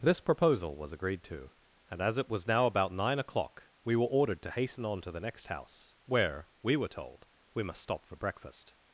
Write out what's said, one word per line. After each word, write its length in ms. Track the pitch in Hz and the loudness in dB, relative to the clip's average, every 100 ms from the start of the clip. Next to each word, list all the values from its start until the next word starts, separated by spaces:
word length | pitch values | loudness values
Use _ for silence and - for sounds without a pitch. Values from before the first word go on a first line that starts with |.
This 160 | 135 180 | 4 2
proposal 580 | - 156 165 120 82 73 | 2 4 6 4 0 -6
was 160 | 73 | -8
agreed 280 | 80 92 95 | -4 -2 -2
to, 260 | - 78 65 _ _ _ _ | -6 -12 -12 _ _ _ _
and 100 | 90 | 0
as 160 | 98 117 | 0 0
it 100 | 131 | -2
was 200 | 110 101 | -2 2
now 180 | 113 | 4
about 260 | 123 101 95 | 4 4 0
nine 280 | 92 110 139 | 0 0 0
o'clock, 460 | - 110 69 - - _ | 0 -2 -2 -8 -20 _
we 120 | 117 | 0
were 120 | 117 120 | 2 4
ordered 340 | 135 139 87 | 4 2 0
to 80 | 90 | -4
hasten 380 | 117 127 - 113 | -4 -4 -4 -4
on 160 | 98 | -4
to 100 | 87 | -6
the 80 | 85 | -6
next 280 | 110 - - | -8 -8 -10
house, 460 | 78 - - - _ - | -10 -8 -14 -16 _ 2
where, 420 | 127 90 73 - _ | 4 4 0 -12 _
we 160 | 110 147 | 0 2
were 100 | 110 | 0
told, 380 | - 64 - - _ _ | -6 -12 -14 -20 _ _
we 100 | 117 | -4
must 180 | 95 - | -4 -6
stop 240 | - 95 - | -4 -6 -6
for 100 | - | -4
breakfast. 600 | 98 - 69 - - _ _ | -4 -4 -14 -14 -18 _ _